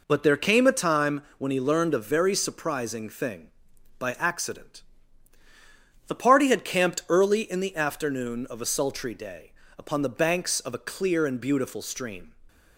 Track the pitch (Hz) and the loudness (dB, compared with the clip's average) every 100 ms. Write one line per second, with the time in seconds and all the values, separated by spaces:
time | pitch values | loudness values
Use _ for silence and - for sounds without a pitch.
0 | - 147 151 143 - 226 262 262 175 151 | 0 2 4 4 4 6 6 4 2 2
1 | 147 147 - _ 135 135 131 156 170 135 | 2 -2 -8 _ -4 0 2 2 2 0
2 | 107 151 190 190 - - 165 139 117 113 | 0 0 2 0 -4 -6 -6 -4 -6 -8
3 | 110 - 135 90 78 _ - - - - | -10 -6 -8 -8 -18 _ -20 -20 -20 -8
4 | 127 123 170 - - - - - - - | -6 -2 -2 -2 -8 -10 -14 -20 -20 -20
5 | _ - - - - - - - _ _ | _ -20 -20 -20 -20 -20 -20 -20 _ _
6 | - - 233 269 277 208 - 185 180 - | -12 0 6 6 6 2 2 2 2 0
7 | - 170 196 214 220 185 190 180 147 - | 0 4 4 2 0 -4 -4 -2 -4 -2
8 | 151 131 123 120 131 117 120 - 139 - | -4 -4 -4 -6 -8 -8 -4 -2 -2 -4
9 | 127 98 104 85 - - - - - 147 | -8 -8 -12 -14 -18 -20 -20 -20 -6 -2
10 | 139 - 160 180 175 - 131 120 - - | -2 0 0 0 -2 -4 -6 -10 -12 -4
11 | 190 165 151 127 127 139 123 107 - - | 0 2 0 -2 0 0 0 -6 -10 -8
12 | 123 95 80 - - _ _ | -10 -10 -16 -20 -20 _ _